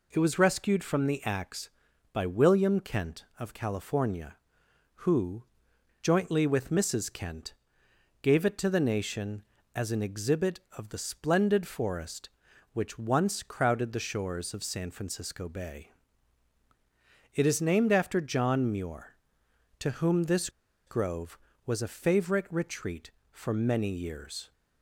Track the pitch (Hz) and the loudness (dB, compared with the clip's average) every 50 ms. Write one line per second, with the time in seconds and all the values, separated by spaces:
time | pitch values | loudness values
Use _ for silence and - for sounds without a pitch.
0 | _ _ - 160 160 165 - - 185 185 185 - - 208 196 185 - - - 143 | _ _ 2 2 2 4 6 6 6 6 6 2 0 2 2 2 2 0 0 2
1 | 139 139 143 135 - 113 101 95 90 _ - - - - _ _ _ _ _ _ | 2 2 0 0 -2 -2 -2 -2 -4 _ -10 -14 -14 -14 _ _ _ _ _ _
2 | _ _ _ 107 92 92 90 104 139 175 196 196 190 190 196 190 - - - 107 | _ _ _ -2 -2 0 4 6 8 8 8 6 4 2 2 0 -2 -2 -2 -2
3 | 87 82 82 - - _ _ - 123 - - - 120 107 98 95 - - - 143 | -2 -2 -8 -14 -20 _ _ -12 -12 -12 -8 -6 -6 -4 -4 -6 -6 -2 0 2
4 | 135 113 95 85 78 73 - _ _ _ _ _ _ _ _ _ _ _ _ - | 2 0 -2 -4 -8 -12 -18 _ _ _ _ _ _ _ _ _ _ _ _ -4
5 | - 180 175 131 92 90 95 113 - _ _ _ _ _ _ _ _ _ _ _ | 0 2 4 4 2 0 -6 -10 -14 _ _ _ _ _ _ _ _ _ _ _
6 | - - 165 185 180 - 160 156 156 143 139 135 131 - 156 185 202 - - 113 | 2 4 4 4 2 0 0 2 2 4 2 0 0 2 0 0 2 2 -2 -2
7 | 95 - _ - - 85 80 80 - - - _ _ _ _ _ _ _ _ _ | -4 -4 _ -8 -8 -8 -8 -10 -14 -16 -20 _ _ _ _ _ _ _ _ _
8 | _ _ _ _ - 135 139 160 175 202 202 - - 190 185 180 151 120 107 107 | _ _ _ _ 4 4 4 6 4 0 -2 0 -2 0 2 2 2 2 2 0
9 | 101 - - 110 101 101 104 104 - _ _ _ _ _ _ 120 120 107 117 107 | -2 -4 -6 -6 -6 -6 -8 -10 -12 _ _ _ _ _ _ -6 -4 -2 0 -2
10 | 104 98 98 107 101 127 151 160 185 185 175 - _ _ - - 107 107 - 101 | -2 -2 -4 -4 0 0 2 2 2 -2 -4 -6 _ _ -14 -14 -12 -10 -10 -10
11 | - - - _ - 151 170 185 208 208 202 202 175 - - - 117 101 90 85 | -10 -10 -12 _ 0 2 4 4 4 4 2 0 0 -4 -6 -4 -2 -2 -2 -4
12 | 80 - - - - - _ _ _ _ - - _ _ _ 117 107 - - - | -6 -8 -12 -16 -16 -20 _ _ _ _ -20 -20 _ _ _ -6 -6 -4 -6 -10
13 | 117 110 127 147 185 202 - - - _ - - 135 120 120 117 123 113 113 113 | -2 0 2 2 2 0 -2 -6 -10 _ -4 0 2 2 2 2 -2 -4 -4 -6
14 | - - - 107 98 92 90 87 87 - - 101 - - - 98 92 90 - - | -6 -4 -4 -4 -4 -4 -4 -6 -6 -8 -10 -8 -8 -8 -8 -6 -8 -8 -8 -10
15 | 104 90 - - 87 - - - 92 85 82 95 90 82 71 73 76 - _ _ | -8 -8 -8 -10 -10 -12 -10 -8 -10 -8 -8 -8 -10 -8 -10 -14 -16 -18 _ _
16 | _ _ _ _ _ _ _ _ _ _ _ _ _ _ _ _ _ _ _ _ | _ _ _ _ _ _ _ _ _ _ _ _ _ _ _ _ _ _ _ _
17 | _ _ _ _ _ _ _ - 139 151 147 - 160 160 175 214 233 220 208 190 | _ _ _ _ _ _ _ 2 2 2 2 2 2 2 4 4 4 4 4 4
18 | 175 - - 185 156 127 - 131 123 127 131 135 127 117 104 98 92 85 78 73 | 2 2 -2 -2 -2 0 0 0 2 2 2 2 2 0 0 -2 -4 -6 -8 -12
19 | - - _ _ _ _ _ _ _ _ _ _ _ _ _ _ - 147 127 - | -16 -20 _ _ _ _ _ _ _ _ _ _ _ _ _ _ -6 -6 -4 0
20 | 165 170 170 175 170 156 175 180 - - _ _ _ _ _ _ _ _ - 120 | 0 2 2 2 2 2 0 0 0 -6 _ _ _ _ _ _ _ _ -2 -2
21 | 104 90 85 82 85 87 - _ - _ _ _ _ - 120 107 117 104 - - | 0 0 -2 -4 -6 -8 -12 _ -20 _ _ _ _ -4 -4 -4 -4 -8 -8 -2
22 | - 175 175 202 175 170 196 196 185 - 165 165 170 - - - - 95 85 80 | 0 2 2 4 2 2 -2 -2 -2 -2 -4 -4 -4 -4 -8 -8 -6 -6 -6 -8
23 | - - _ _ _ _ _ - - 120 110 110 113 120 120 113 107 101 95 87 | -12 -20 _ _ _ _ _ -8 -4 -2 0 2 2 2 2 2 0 -2 -2 -4
24 | 87 85 78 71 - - - - - - _ _ _ _ _ _ | -6 -6 -8 -10 -12 -12 -12 -14 -14 -14 _ _ _ _ _ _